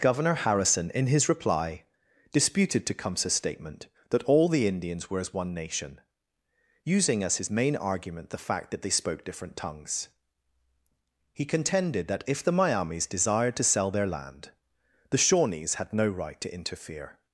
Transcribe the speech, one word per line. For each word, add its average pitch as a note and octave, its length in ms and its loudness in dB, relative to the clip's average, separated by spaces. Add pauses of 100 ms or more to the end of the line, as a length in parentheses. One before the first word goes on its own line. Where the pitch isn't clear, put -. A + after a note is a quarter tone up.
Governor C#3+ 320 4
Harrison G2 600 2
in B2+ 120 2
his D3 220 4
reply E2 540 0 (500)
disputed - 540 2
Tecumseh's - 480 -2
statement - 540 -6 (240)
that A#2+ 120 2
all D#3 240 6
the D3 180 4
Indians F2 440 -2
were F#2 100 -2
as F#2 140 -6
one F2+ 200 -4
nation, D#2+ 460 -8 (880)
using D#3 360 2
as F2+ 140 0
his F#2 160 -4
main B2+ 240 2
argument F2+ 540 -6
the - 160 -8
fact - 260 -4
that G2+ 100 -6
they G2 80 -4
spoke - 360 -2
different F2+ 320 -10
tongues. D2+ 500 -8 (1300)
He D3 100 -6
contended D#3 640 0
that G2 200 -2
if C#3 140 -2
the F3 120 2
Miamis G2 540 2
desired A2+ 500 0
to B2+ 60 -2
sell G2 280 2
their G2+ 160 0
land, C#2 440 -8 (580)
the C3+ 80 2
Shawnees G2+ 560 2
had - 180 -6
no G#2+ 160 4
right E2+ 320 -4
to - 140 -8
interfere. E2 680 -10 (140)